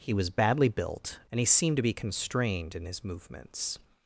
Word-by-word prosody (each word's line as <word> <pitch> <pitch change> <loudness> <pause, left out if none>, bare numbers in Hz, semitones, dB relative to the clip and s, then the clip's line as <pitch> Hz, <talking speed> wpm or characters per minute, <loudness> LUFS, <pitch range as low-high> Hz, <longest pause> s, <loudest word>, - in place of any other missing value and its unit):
He 115 - -3
was 95 -3 -1
badly 110 +8 +3
built, 110 - -6
and 115 - -4
he 120 - +2
seemed 160 +4 +6
to 130 - +1
be 115 -2 +1
constrained 100 -5 -3
in 85 - -10
his 90 +1 -9
movements. 90 -4 -8
110 Hz, 190 wpm, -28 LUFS, 90-120 Hz, -, seemed